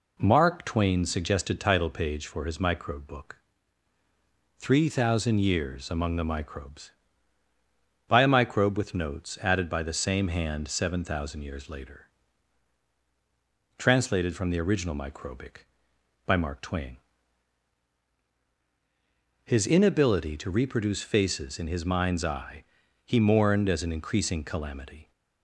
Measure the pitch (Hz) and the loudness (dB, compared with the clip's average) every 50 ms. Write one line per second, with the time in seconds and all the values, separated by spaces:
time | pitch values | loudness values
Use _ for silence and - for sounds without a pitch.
0 | _ _ _ _ - 98 117 143 165 175 175 - - - - 117 101 95 92 90 | _ _ _ _ 4 6 6 6 6 4 2 -2 -12 -2 2 2 4 4 4 2
1 | 87 78 - 98 87 - 101 92 - - 92 - - 107 95 87 85 80 - - | 0 0 -2 -4 0 0 0 0 0 -2 -6 0 2 2 2 2 2 -2 -4 -4
2 | 85 76 76 73 - - - 80 73 82 80 - 92 87 85 - - - 71 73 | -4 -4 -4 -6 -8 -10 -10 -8 -6 -6 -4 -2 0 0 0 -2 -6 -10 -10 -10
3 | 73 - 71 - - _ - _ _ _ _ _ _ _ _ _ _ _ _ _ | -12 -14 -14 -14 -14 _ -20 _ _ _ _ _ _ _ _ _ _ _ _ _
4 | _ _ _ _ _ _ _ _ _ _ _ _ - - 131 147 165 147 - 131 | _ _ _ _ _ _ _ _ _ _ _ _ 2 4 4 4 4 2 0 0
5 | 120 117 117 110 - 123 110 101 98 98 90 85 71 67 67 67 - - 87 82 | 2 2 2 2 2 2 2 2 4 2 2 2 0 -4 -8 -12 -8 -6 -2 -2
6 | 85 82 85 82 82 80 80 78 73 - - 71 71 71 73 - - - _ _ | -2 -2 -2 -2 -2 -2 -4 -4 -6 -8 -12 -14 -14 -14 -18 -20 -20 -20 _ _
7 | _ _ _ _ _ _ _ _ _ _ _ _ _ _ _ _ _ _ _ _ | _ _ _ _ _ _ _ _ _ _ _ _ _ _ _ _ _ _ _ _
8 | _ _ 117 120 135 139 139 123 120 - - 107 101 101 101 104 98 - - 92 | _ _ 4 6 6 6 6 4 4 2 2 2 2 2 2 -2 -6 -4 -4 -4
9 | 80 76 - 85 - - - - - 95 92 92 90 80 82 82 80 80 76 - | -4 -4 -6 -8 -12 -14 -14 -6 0 0 0 0 0 -2 -4 -4 -4 -4 -4 -4
10 | - 98 95 95 98 87 82 90 82 78 76 76 76 73 - - 101 85 90 90 | -2 0 0 0 0 0 -2 -2 -2 -2 -4 -6 -6 -6 -4 -2 -2 -2 -2 -4
11 | 87 - 80 76 73 76 - 78 73 69 69 71 71 - 73 69 69 - 69 - | -4 -4 -6 -6 -6 -6 -8 -10 -10 -10 -12 -12 -12 -12 -12 -12 -12 -16 -18 -20
12 | - _ _ _ _ _ _ _ _ _ _ _ _ _ _ _ _ _ _ _ | -20 _ _ _ _ _ _ _ _ _ _ _ _ _ _ _ _ _ _ _
13 | _ _ _ _ _ _ _ _ _ _ _ _ _ _ _ - - 127 127 131 | _ _ _ _ _ _ _ _ _ _ _ _ _ _ _ 0 4 4 4 4
14 | 117 - 104 92 87 90 85 - 95 87 87 85 82 90 107 95 87 87 76 71 | 2 2 0 0 0 0 -2 -2 -2 -2 0 0 0 0 0 0 -2 -4 -6 -6
15 | 69 71 - - - 69 64 62 - - _ - _ _ _ _ _ _ _ _ | -8 -10 -12 -12 -12 -12 -12 -12 -16 -18 _ -20 _ _ _ _ _ _ _ _
16 | _ _ _ _ _ - 98 90 82 71 71 - - - 101 82 69 64 62 - | _ _ _ _ _ 0 2 2 2 -2 -6 -10 -10 -6 -6 -6 -6 -8 -14 -18
17 | _ _ _ _ _ _ _ _ _ _ _ _ _ _ _ _ _ _ _ _ | _ _ _ _ _ _ _ _ _ _ _ _ _ _ _ _ _ _ _ _
18 | _ _ _ _ _ _ _ _ _ _ _ _ _ _ _ _ _ _ _ _ | _ _ _ _ _ _ _ _ _ _ _ _ _ _ _ _ _ _ _ _
19 | _ _ _ _ _ _ _ _ _ - 123 107 98 - 160 180 208 202 143 151 | _ _ _ _ _ _ _ _ _ 0 2 2 4 4 4 6 6 6 4 4
20 | 143 123 104 85 76 78 76 76 - 92 87 113 139 135 - 120 101 104 101 - | 4 4 4 2 0 -4 -8 -6 -6 -2 0 0 0 0 -2 -2 0 0 -2 -4
21 | - - - 107 98 92 - - 71 69 - - 87 80 87 87 82 90 90 90 | -4 2 2 2 2 2 -2 -6 -8 -10 -8 -8 -6 -4 -4 -4 -2 -2 0 0
22 | 90 90 90 82 78 80 73 67 - - - 67 _ _ _ _ _ _ _ _ | 2 0 0 -2 -2 -4 -4 -6 -8 -14 -16 -18 _ _ _ _ _ _ _ _
23 | _ - - 120 107 104 110 107 107 104 101 101 104 98 87 78 87 82 80 80 | _ 0 2 4 6 6 6 6 4 4 2 2 2 0 0 -2 -2 -4 -6 -6
24 | - - - 104 92 - 95 80 73 - - 82 73 73 69 67 67 - 76 76 | -6 -2 -2 -2 0 -2 -4 -6 -6 -6 -6 -6 -6 -8 -10 -12 -14 -16 -18 -20
25 | 76 _ _ _ _ _ _ _ | -20 _ _ _ _ _ _ _